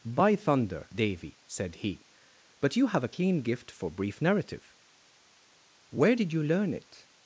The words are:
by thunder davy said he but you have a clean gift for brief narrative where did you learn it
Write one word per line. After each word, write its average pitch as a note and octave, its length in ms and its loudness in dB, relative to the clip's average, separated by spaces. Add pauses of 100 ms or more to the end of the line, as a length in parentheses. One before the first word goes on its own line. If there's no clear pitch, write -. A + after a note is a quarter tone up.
by E3+ 320 4
thunder A#2+ 560 0
davy G2 540 -2
said F#2 300 -6
he - 320 -6 (520)
but C#3 160 0
you C4 120 4
have E3+ 160 0
a A#2+ 120 -6
clean F3+ 280 0
gift A#2+ 280 -4
for F2 220 -6
brief G2 300 -4
narrative F3+ 520 -2 (1160)
where D#3+ 260 4
did G#3+ 200 0
you D#3+ 100 0
learn D#3+ 320 0
it - 320 -14 (180)